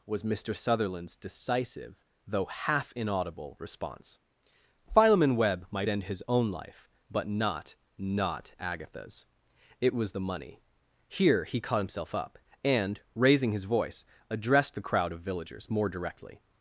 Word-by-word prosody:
was 105 -1 -4
Mister 110 0 -2
Sutherland's 100 -8 -1
decisive 125 -1 -4 0.3
though - - 0
half - - -1
inaudible 95 -7 -3
response. - - -9 0.7
"Philemon 205 - +8
Webb 95 -6 +2
might 100 +1 -1
end 100 -2 0
his 95 -1 -6
own 120 -3 +3
life, 90 -5 -11 0.2
but - - -2
not 105 -4 -2 0.2
not 95 -1 -2
Agatha's. 65 - -8 0.6
It 130 - +5
was 110 -6 -2
the 95 - -5
money" 95 -1 -6 0.5
Here - - +5
he - - -3
caught - - 0
himself - - -5
up, - - -5 0.2
and, 110 -7 +2 0.2
raising 130 -1 +6
his 105 -2 -3
voice, 115 +4 -1 0.3
addressed 130 +6 +3
the 100 - -7
crowd 85 -1 +1
of 85 - -10
villagers 85 0 -7
more 105 -2 +2
directly. 90 -2 -9
105 Hz, 140 wpm, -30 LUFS, 95-120 Hz, 0.7 s, Philemon